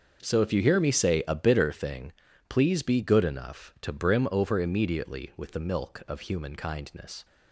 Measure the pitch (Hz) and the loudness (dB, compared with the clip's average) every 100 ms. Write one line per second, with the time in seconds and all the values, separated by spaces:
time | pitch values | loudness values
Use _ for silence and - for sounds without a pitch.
0 | _ _ - 113 107 101 110 190 151 - | _ _ 0 2 4 4 4 4 2 2
1 | 90 80 - 78 117 120 76 - 71 65 | 2 2 0 2 4 4 2 -2 -8 -8
2 | 65 - _ _ _ - 147 180 131 123 | -12 -18 _ _ _ 2 2 2 0 -2
3 | - 107 87 67 62 - - _ - 73 | 4 4 4 -4 -10 -16 -20 _ -10 -2
4 | 87 113 127 98 101 101 87 98 101 80 | 2 2 2 0 0 0 0 0 0 -2
5 | 64 67 69 - 73 82 82 87 60 - | -4 -10 -10 -12 -10 -6 -4 -4 -6 -14
6 | - 76 - 92 73 71 82 76 71 - | -12 -12 -6 -6 -6 -8 -8 -8 -10 -16
7 | - - - _ _ | -16 -18 -18 _ _